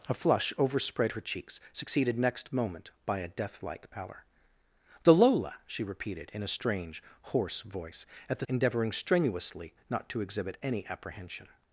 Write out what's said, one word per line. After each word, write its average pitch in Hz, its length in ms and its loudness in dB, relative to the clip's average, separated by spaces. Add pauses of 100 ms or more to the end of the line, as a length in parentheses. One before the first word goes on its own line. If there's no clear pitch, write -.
A 127 40 2
flush - 440 2
overspread 131 560 2
her 110 80 -6
cheeks, - 380 -8 (120)
succeeded 123 460 0
next 123 340 0
moment 104 400 -4 (140)
by 98 140 -2
a 87 80 -6
death - 360 -8
like - 280 -10
pallor. - 360 -12 (760)
"The 165 100 12
Lola!" 185 420 6 (100)
she - 180 -6
repeated 95 500 -8
in 104 100 -4
a 98 40 -4
strange, 90 540 -2 (220)
hoarse - 380 -2
voice, 87 440 -8 (220)
at 131 120 -2
the 131 80 -4
endeavoring 120 460 2
strenuously 98 800 0 (160)
not - 200 -4
to 113 120 -2
exhibit 95 420 -4
any 120 240 -4
apprehension. 90 600 -10 (260)